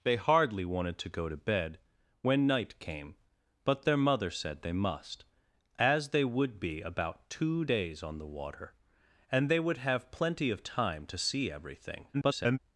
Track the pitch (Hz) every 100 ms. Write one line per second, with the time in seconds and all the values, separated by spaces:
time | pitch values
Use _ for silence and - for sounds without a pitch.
0 | 127 120 - 160 147 101 87 90 87 85
1 | 92 87 82 76 - 101 80 80 _ _
2 | _ _ 127 139 139 131 101 - - 76
3 | 73 - _ _ _ _ - 139 - 143
4 | 139 131 92 - 80 76 85 90 98 76
5 | - - - _ _ _ _ - 123 151
6 | 139 151 135 120 135 101 92 78 87 87
7 | 82 - _ - 160 165 147 117 87 78
8 | 78 78 78 73 71 - - _ _ _
9 | _ _ _ 131 143 165 165 151 135 127
10 | - - 131 175 139 104 - - 107 78
11 | 73 92 - 139 113 73 73 69 - -
12 | - 143 139 - 127 131 _